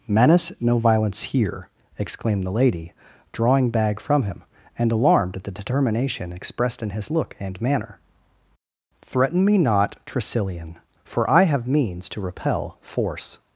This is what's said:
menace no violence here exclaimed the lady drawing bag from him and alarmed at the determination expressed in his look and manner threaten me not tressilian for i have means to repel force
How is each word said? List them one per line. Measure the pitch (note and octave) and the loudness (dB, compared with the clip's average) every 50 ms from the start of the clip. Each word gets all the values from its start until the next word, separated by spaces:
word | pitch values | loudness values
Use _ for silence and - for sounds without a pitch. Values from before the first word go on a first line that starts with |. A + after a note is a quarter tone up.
| _ | _
menace | - G#2 G#2+ A#2+ C#3+ E3 F3 - - - _ | 2 4 4 6 6 6 6 4 0 -2 _
no | A#2+ A#2+ A#2+ | 0 2 2
violence | A#2+ A2+ A#2 A2 A2 A2 G#2 G2+ - - | 4 4 4 4 4 2 2 0 0 -2
here | - - C3+ G#2+ F2+ - G2 - _ _ _ _ _ _ | 0 0 0 0 0 -2 -8 -14 _ _ _ _ _ _
exclaimed | - G#2 - - - - A#2 G#2 G2 F#2 | -8 -6 -6 -6 -4 -2 -2 0 0 -2
the | F#2 | -2
lady | F#2+ A2+ C3+ C3 F#2 E2+ E2 E2 _ _ - - - _ _ _ | 0 2 2 2 2 0 -8 -12 _ _ -20 -20 -20 _ _ _
drawing | - - A#2 A#2+ C3+ C3+ C3 A#2+ | -4 0 2 2 4 4 2 2
bag | A2+ A2+ A2 G#2+ G#2 - | 2 2 2 2 0 -4
from | - - C#3+ C#3+ A2+ | 0 0 0 2 2
him | G2 - - - _ _ _ _ - _ | -2 -6 -8 -14 _ _ _ _ -18 _
and | - A#2+ A2+ | -2 0 0
alarmed | A#2 A2 B2 D#3 F#3 C3 F#2 F#2 F#2+ | 2 2 4 4 4 4 2 0 -4
at | F#2 - | -8 -8
the | G#2 | -8
determination | F#2 - - - B2 C#3+ C#3 A#2+ G#2+ A#2 C3 C3+ - - F2+ F2 F2 | -10 -8 -6 -4 -2 0 0 0 0 0 -2 -2 -4 -6 -8 -8 -8
expressed | F#2 - - - - A#2+ B2 - - | -10 -10 -10 -4 -2 -2 -2 -2 -4
in | A#2 G#2 | -6 -6
his | F#2 G#2+ G2+ - | -4 -6 -6 -2
look | D#3 E3 A#2+ - - _ | -2 -2 -2 -4 -8 _
and | G2 F#2+ F#2+ F#2 | -8 -8 -6 -4
manner | A2+ B2+ C#3+ B2 - - - _ _ _ _ _ _ _ _ _ _ _ _ _ _ _ _ _ _ _ _ _ | -2 -2 0 -2 -2 -6 -16 _ _ _ _ _ _ _ _ _ _ _ _ _ _ _ _ _ _ _ _ _
threaten | - - - B2 B2+ C3+ D#3 F3+ F#3+ | -20 -4 0 0 0 2 2 0 2
me | G3+ G#3 | 2 2
not | G3 D3+ A#2+ G#2+ G2+ G2+ G2+ - - _ | 2 2 4 4 2 2 0 -2 -14 _
tressilian | - - B2+ - - - A#2 G2+ F#2+ F2+ E2+ E2 D#2+ E2 - _ _ _ _ _ | -6 -4 -4 -4 -2 -2 -2 -2 -2 -6 -8 -10 -10 -14 -16 _ _ _ _ _
for | - - B2 A2+ - | -6 -2 -2 0 4
i | C3 E3 G3 | 4 4 4
have | E3 D3 B2+ A2+ | 4 2 0 0
means | B2 C#3 D3+ C3 G2 F2 F2 - - | 0 0 0 0 -2 -4 -8 -10 -8
to | - G#2+ | -6 -6
repel | F#2+ F2+ - - - D3 A2+ F2 E2 F2 - _ | -6 -6 -8 -4 -2 -2 -2 -2 -4 -6 -12 _
force | _ - - B2+ A2 F#2 D2+ - - - - - _ _ _ | _ -6 -4 -2 -2 -2 -4 -6 -8 -10 -10 -12 _ _ _